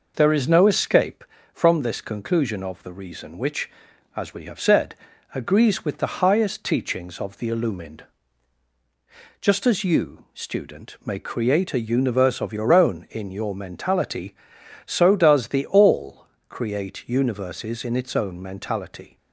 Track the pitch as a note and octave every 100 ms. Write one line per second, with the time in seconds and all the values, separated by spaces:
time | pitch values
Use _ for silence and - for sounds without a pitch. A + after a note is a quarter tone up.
0 | _ - D3+ D3+ B2+ E3+ G3+ - - E3
1 | E2 - - _ _ - E3+ E3+ B2 -
2 | - G#2+ G2+ F3 C3 G#2 F#2+ F#2 F#2 F2+
3 | F#2+ E2+ D#2+ F2 C3+ - - - _ _
4 | _ - - - D#2 F2 - F#3+ D#2+ -
5 | - _ _ C3+ A#2 G3+ A#3 - D3+ -
6 | C3+ - F#3 G#3+ G#3 - - C#3+ - F#2
7 | F2 - G2 - A2+ A#2 A2+ F#2 D#2 C2+
8 | - _ _ _ _ _ _ _ _ _
9 | _ - - _ - G3 B3 G3+ F#3 D3+
10 | D2+ D2+ _ - - G2+ C#2+ D2+ - -
11 | - G2 - - A#2 D#3 F#3 B2+ A2 A#2+
12 | C3 A#2+ C3 - G2 G#2 A2 F3+ D3+ F2
13 | B2 A2+ G2+ F#2+ G#2+ G2 F#2+ F2+ - F#3+
14 | C#3+ - F#2 _ _ - - - - -
15 | F3 G3+ D#3+ D3 - C3+ - G3 G#3 D2
16 | C#2 - _ _ _ - A2+ G2+ G2 -
17 | - B2+ C3+ G2 F#2 - A2 A2+ A#2+ B2
18 | B2+ B2 G2+ F2 F#2 G2 - A2+ F2+ -
19 | F2+ _ _